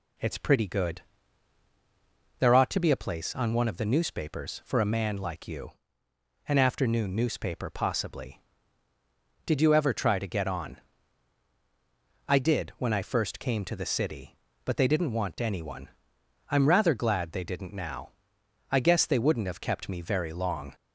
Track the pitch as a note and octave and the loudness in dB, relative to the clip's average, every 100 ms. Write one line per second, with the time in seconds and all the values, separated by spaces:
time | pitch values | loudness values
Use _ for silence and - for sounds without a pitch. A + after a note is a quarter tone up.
0 | _ _ A2+ - - C3 G2+ G2+ F2 E2 | _ _ -4 -4 2 2 2 0 -2 -4
1 | _ _ _ _ _ _ _ _ _ _ | _ _ _ _ _ _ _ _ _ _
2 | _ _ _ _ B2 B2 B2+ F#3 D#3+ C#3 | _ _ _ _ 6 6 4 2 2 2
3 | - E2+ - C3+ A#2 A#2 A#2 F2+ G#2+ C#3 | 0 -4 -6 -2 0 2 0 -2 0 0
4 | F3 - D2+ - C#2 - - B2+ G#2 A2+ | 0 -6 -6 -6 -8 -10 -2 0 2 2
5 | A2 G2+ F#2 E2 - D2+ C2 _ _ _ | 0 -2 -6 -6 -8 -8 -8 _ _ _
6 | _ _ _ _ - C#3+ C3 - B2 A#2 | _ _ _ _ 0 2 2 2 0 0
7 | G2+ G2 A#2+ - G2 E2 E2 - G#2 - | 0 0 -2 -2 -6 -4 -8 -2 -2 -2
8 | F2 D2 C#2 - _ _ _ _ _ _ | -6 -10 -12 -16 _ _ _ _ _ _
9 | _ _ _ _ - C#3+ D#3 D3+ C#3+ A2 | _ _ _ _ -2 4 6 6 4 2
10 | A#2+ G2 F#2+ G#2 F#2+ F2+ D#2+ - _ _ | 2 2 0 -2 -2 -2 -6 -12 _ _
11 | _ _ _ _ _ _ _ _ _ _ | _ _ _ _ _ _ _ _ _ _
12 | _ _ - C#3+ C3 C#3 D#2+ - B2 G#2 | _ _ 0 2 4 0 -2 -4 0 0
13 | F#2 A#2+ G#2 - - A2 F#2+ F#2+ F2+ - | 0 0 0 -4 -2 -2 -4 -6 -4 -2
14 | G2 C#2+ C2 _ _ _ - E3 C3 D3+ | -4 -6 -14 _ _ _ -4 0 2 2
15 | E3 A2 G2 - A#2 F#2+ D2+ C2+ C#2 _ | 0 0 -4 -2 -2 -2 -6 -10 -14 _
16 | _ _ _ _ _ C#3+ C#3 F#3 F#3+ A#2 | _ _ _ _ _ 2 4 4 2 2
17 | A#2 G2 E2+ F#2 F2+ F2+ F2 G2+ E2+ B1+ | 0 0 -2 -4 -4 -6 -6 -6 -8 -8
18 | - _ _ _ _ _ _ C#3 C3+ E3+ | -12 _ _ _ _ _ _ 0 2 2
19 | - B2+ B2+ A#2+ F#2 F2+ - G2+ - F2+ | 2 2 2 0 -2 -4 -4 -4 -4 -6
20 | E2+ G2 E2 E2 F#2 D#2 C#2+ - _ | -2 -2 -2 -2 -2 -4 -8 -14 _